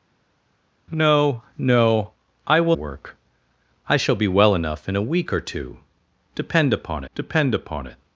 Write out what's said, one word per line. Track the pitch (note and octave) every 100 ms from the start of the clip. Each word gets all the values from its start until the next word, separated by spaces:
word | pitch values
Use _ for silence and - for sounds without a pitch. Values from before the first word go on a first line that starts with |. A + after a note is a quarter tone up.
| _ _ _ _ _ _ _ _ -
No, | D#3+ D#3 D3 D3 A#2+ _ -
no; | C3 B2 A2+ A2 G#2+ _ _ _ -
I | D#3
will | E3+
work; | D#3+ D2 C2+ - - _ _ _ _ _ _ -
I | D3
shall | -
be | G#2+ G#2
well | F#2+ G#2+
enough | F#2 D#2 D#2 -
in |
a | G2
week | A2+ F3 F3
or | F2+
two, | - E2 B1+ A#1 _ _ _ _ _
depend | - - E3+ C#3+
upon | G#2+ - D2+ C2+
depend | - C#3 D#3+ C#3+
upon | G2+ - D2+ B1+
it.' | - _